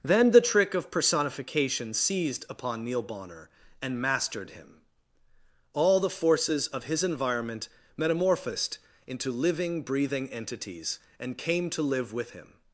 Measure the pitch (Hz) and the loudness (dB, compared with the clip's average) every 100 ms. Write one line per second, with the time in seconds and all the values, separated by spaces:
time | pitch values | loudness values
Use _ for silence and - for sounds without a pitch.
0 | 131 208 247 233 233 208 196 185 - 175 | 4 6 10 8 8 4 4 0 -2 0
1 | - 156 147 - 127 156 135 - 113 110 | 2 2 0 -4 -2 0 0 -2 -4 -2
2 | - 196 156 120 - - 127 113 117 123 | 0 0 -2 -4 -10 -8 -6 -4 -4 -4
3 | 110 104 92 82 - _ - - 135 123 | -4 -10 -10 -14 -18 _ -20 -8 -6 -2
4 | 135 131 - 113 95 87 73 - _ _ | 0 0 -2 -6 -10 -14 -20 -20 _ _
5 | _ _ _ - _ _ _ 147 175 190 | _ _ _ -20 _ _ _ 2 4 4
6 | 185 - 160 156 - 151 - 131 - 156 | 2 2 4 4 2 -2 -2 -6 -4 -2
7 | 180 143 131 120 117 113 - _ _ - | -2 0 0 0 -4 -8 -12 _ _ -4
8 | 160 165 185 175 123 - - - _ _ | 0 2 2 2 0 -6 -6 -8 _ _
9 | - 131 135 120 165 160 175 170 127 135 | -12 -6 -4 0 0 0 -2 -4 -2 -2
10 | 139 135 131 117 107 113 104 85 80 - | 0 -2 -4 -8 -8 -8 -10 -8 -8 -10
11 | _ _ 127 123 165 170 175 - 147 131 | _ _ -8 -6 -2 -2 -2 -2 -2 -2
12 | 113 113 117 90 - _ _ | -2 -6 -8 -12 -20 _ _